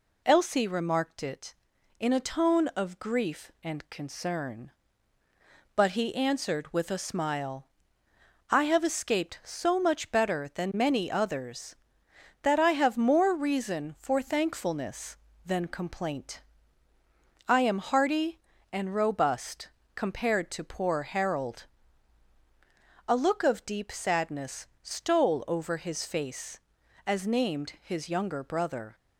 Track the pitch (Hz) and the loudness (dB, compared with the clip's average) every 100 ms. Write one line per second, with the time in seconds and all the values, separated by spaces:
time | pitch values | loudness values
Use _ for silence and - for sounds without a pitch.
0 | _ _ - 320 - 277 214 180 170 165 | _ _ 6 6 6 0 0 0 2 0
1 | 165 - 143 131 - _ _ _ _ _ | 0 -6 -8 -8 -16 _ _ _ _ _
2 | 240 262 254 - 330 339 311 - 185 180 | 0 2 0 2 4 4 2 0 -4 -6
3 | 214 247 202 147 - _ 165 151 - - | -2 0 0 -4 -16 _ -8 -8 -10 -12
4 | 143 - 180 175 139 110 131 _ _ _ | -10 -6 -4 -4 -4 -8 -16 _ _ _
5 | _ _ _ _ _ - _ - 196 196 | _ _ _ _ _ -20 _ 2 2 2
6 | 233 - 269 277 - 151 151 170 165 190 | -2 0 0 0 -2 -4 -2 -2 -2 -4
7 | - 185 156 147 139 135 - _ _ _ | -4 -2 -2 -2 -4 -8 -14 _ _ _
8 | _ _ _ _ _ 269 294 330 320 - | _ _ _ _ _ 2 4 2 2 -4
9 | - 202 170 - - - 339 370 349 302 | 0 0 -2 -10 -14 -2 0 2 2 0
10 | - 220 220 156 143 - 185 202 262 262 | 0 0 2 -2 -4 -4 -2 2 2 2
11 | 175 190 214 143 127 123 - - _ _ | 0 -2 0 -2 -6 -12 -16 -20 _ _
12 | _ - - _ 277 294 330 294 277 240 | _ -20 -20 _ 2 4 4 4 2 4
13 | 233 311 381 349 285 277 220 165 147 156 | 4 6 6 2 0 0 0 -4 -4 -10
14 | - 269 254 294 320 - 185 156 120 - | -2 -2 0 0 0 -2 -2 -2 -4 -8
15 | - - _ _ 170 185 175 - 175 - | -14 -16 _ _ -4 -4 -4 -6 -8 -4
16 | 170 139 - - _ _ _ _ _ _ | -6 -6 -10 -16 _ _ _ _ _ _
17 | _ _ _ _ - 254 247 196 - 269 | _ _ _ _ 0 2 4 0 2 2
18 | 277 311 320 330 _ _ _ 190 190 202 | 4 2 -2 -6 _ _ _ -6 -4 0
19 | 214 208 147 123 - - - _ _ - | 0 2 0 0 -8 -14 -18 _ _ -6
20 | 202 - 233 208 170 - 160 - 180 156 | -6 -2 0 0 -2 -10 -12 -4 0 0
21 | 143 196 190 151 127 - - _ _ _ | -2 -2 0 0 -4 -8 -20 _ _ _
22 | _ _ _ _ _ _ _ _ _ - | _ _ _ _ _ _ _ _ _ -14
23 | - 247 311 415 320 208 - 208 202 - | 0 2 4 4 2 2 -4 -8 -6 -6
24 | 202 170 160 147 135 - - _ - - | 0 0 0 -6 -8 -12 -16 _ -12 -6
25 | - 339 240 151 - 170 165 165 180 151 | 2 4 4 2 -2 -4 -2 -6 -4 -8
26 | - 170 139 - - - _ _ _ _ | -4 -4 -4 -8 -14 -16 _ _ _ _
27 | - 202 190 240 240 147 143 - - 175 | -4 -2 0 0 0 -2 -6 -12 -6 -6
28 | 151 170 208 147 135 160 170 127 107 - | -2 -4 -2 -6 -4 -2 -2 -4 -10 -16
29 | _ | _